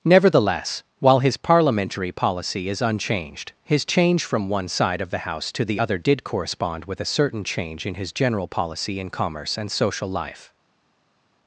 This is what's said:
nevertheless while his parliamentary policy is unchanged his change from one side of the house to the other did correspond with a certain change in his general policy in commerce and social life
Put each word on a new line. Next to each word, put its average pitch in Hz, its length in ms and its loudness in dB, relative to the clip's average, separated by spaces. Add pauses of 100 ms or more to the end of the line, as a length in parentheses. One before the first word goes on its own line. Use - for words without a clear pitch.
nevertheless 156 760 4 (180)
while 131 200 6
his 131 180 2
parliamentary 107 720 2
policy 92 560 -4
is 98 140 -4
unchanged 104 680 -4 (120)
his 147 220 0
change 175 400 2
from 101 240 -2
one 95 180 -2
side 90 320 0
of 90 120 -6
the 92 180 -4
house 80 220 -6
to 120 140 -2
the 98 140 -2
other 104 220 0
did 139 240 2
correspond 85 640 -4
with 95 160 -8
a 104 40 -4
certain 113 380 -2
change 82 420 -6
in 95 100 -6
his 92 180 -8
general 110 340 0
policy 92 540 -4
in 92 100 -8
commerce 78 460 -4
and 104 120 -6
social 104 400 -2
life - 440 -8 (920)